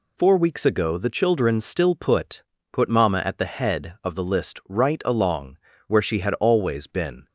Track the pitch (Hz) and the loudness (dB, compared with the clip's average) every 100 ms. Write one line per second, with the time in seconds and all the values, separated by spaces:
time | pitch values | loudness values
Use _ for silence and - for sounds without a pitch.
0 | _ _ 185 190 170 - 139 90 82 87 | _ _ 2 4 2 2 0 2 -2 0
1 | 117 - 180 165 117 113 - - 180 175 | -4 -2 0 2 2 2 -2 0 0 0
2 | - 104 - - _ _ _ - 123 113 | 0 0 0 -12 _ _ _ -2 0 4
3 | 110 92 95 - 92 - 123 80 82 - | 2 2 -4 -4 -6 -4 -4 -4 -8 -8
4 | 92 87 90 95 - - _ 98 135 156 | -8 -6 -2 -2 -2 -10 _ 0 0 0
5 | - 117 95 78 67 67 _ _ _ 107 | -2 0 0 -2 -8 -20 _ _ _ 0
6 | 101 104 101 95 113 113 90 71 - - | 2 -2 -2 0 2 2 0 -6 -6 -6
7 | 78 64 _ | -6 -10 _